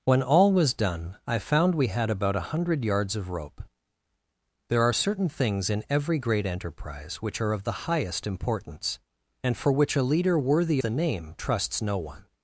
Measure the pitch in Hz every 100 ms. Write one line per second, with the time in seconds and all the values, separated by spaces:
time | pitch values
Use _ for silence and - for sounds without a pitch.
0 | - 131 127 156 202 190 147 - 101 85
1 | 85 - - 117 - 151 180 160 123 110
2 | 110 101 101 95 - 160 170 156 113 101
3 | 101 107 92 87 73 - - _ _ _
4 | _ _ _ _ _ _ _ 120 117 117
5 | - 196 185 - 120 98 92 107 - 143
6 | 147 160 117 107 98 90 85 - 78 71
7 | 73 - 110 - 107 107 107 104 - 165
8 | 92 - 107 95 - 107 - 78 - -
9 | _ _ _ _ 123 113 147 135 147 143
10 | 127 160 180 170 127 151 165 143 127 120
11 | 170 95 80 - - 107 - - 104 101
12 | 76 - - _